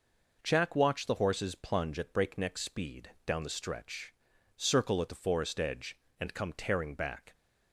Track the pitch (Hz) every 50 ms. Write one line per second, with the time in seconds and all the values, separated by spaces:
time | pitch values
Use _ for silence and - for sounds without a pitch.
0 | _ _ _ _ _ _ _ _ - - 160 160 170 - - 143 143 143 135 -
1 | - - 110 - 104 98 95 - 101 95 90 _ - - 107 92 82 80 73 87
2 | 82 - _ 98 95 - - - 95 90 - - - - _ - 80 71 62 62
3 | 58 - - _ _ - 80 80 78 76 - - - - 71 58 - - - -
4 | - - _ _ _ _ _ _ _ _ _ - - - - 131 117 - 104 87
5 | 85 - - - - 95 87 82 78 - - - 82 71 65 64 - - - _
6 | _ _ _ _ 98 95 - - 104 90 - - - - 101 90 80 76 71 -
7 | 76 71 60 - _ - - _ _ _ _ _ _ _